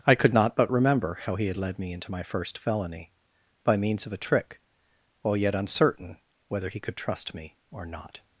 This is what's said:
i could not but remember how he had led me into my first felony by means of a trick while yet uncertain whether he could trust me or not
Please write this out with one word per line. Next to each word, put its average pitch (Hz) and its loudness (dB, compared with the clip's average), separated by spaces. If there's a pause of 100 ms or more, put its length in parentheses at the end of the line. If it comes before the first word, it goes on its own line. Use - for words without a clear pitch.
i 135 8
could 120 4
not 113 4
but 123 2
remember 127 2
how 95 -2
he 104 0
had 92 -2
led 95 -4
me 90 -6
into 90 -10
my 90 -6
first - -6
felony 90 -4 (520)
by 110 4
means 104 0
of 107 -8
a 95 -8
trick - -2 (600)
while 104 0
yet 101 2
uncertain 95 0 (300)
whether 92 -4
he 104 -8
could - -8
trust - -4
me 80 -14 (120)
or 90 -12
not - -12 (180)